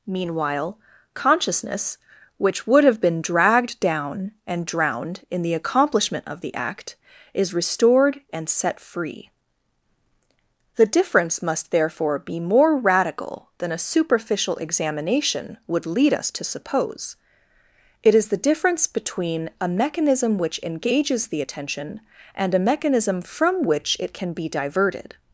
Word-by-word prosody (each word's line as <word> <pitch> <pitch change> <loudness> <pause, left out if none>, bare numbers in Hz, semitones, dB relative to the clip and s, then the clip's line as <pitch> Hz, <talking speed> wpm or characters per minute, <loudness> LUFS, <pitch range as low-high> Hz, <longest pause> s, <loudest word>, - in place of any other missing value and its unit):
Meanwhile 165 -2 -4 0.4
consciousness, 300 +6 +1 0.4
which 195 -1 -1
would 285 +6 +6
have 235 -5 +5
been 165 -2 +1
dragged 225 +9 +3
down 170 +2 -2 0.2
and 175 -1 -4
drowned 165 +2 -2
in 180 - -4
the 170 0 -2
accomplishment 220 - +1
of - - -11
the - - -8
act, - - -7 0.4
is 195 -2 -1
restored 245 +11 +4
and 160 0 -8
set - - +2
free. - - -9 1.5
The 225 - +8
difference 210 - +2
must 165 -2 -2
therefore 155 -2 0
be 165 +4 -9
more 260 - +4
radical 185 - 0
than 175 -2 -5
a - - -4
superficial 230 - +2
examination 170 - -1
would 170 0 -2
lead 255 - +3
us - - 0
to - - -5
suppose. 440 -3 -3 0.9
It 220 -1 +7
is 215 -1 +5
the 200 - 0
difference 330 - +2
between 165 -7 -4
a 185 - -2
mechanism 255 - +1
which 165 -3 -3
engages 240 - -1
the 155 - -4
attention 145 +7 -7 0.3
and 190 -1 -2
a 185 - +4
mechanism 240 - +1
from 330 - 0
which 150 - +1
it - - -7
can 185 -4 -6
be 165 -1 -6
diverted. 160 +6 -2
190 Hz, 135 wpm, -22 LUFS, 165-250 Hz, 1.5 s, The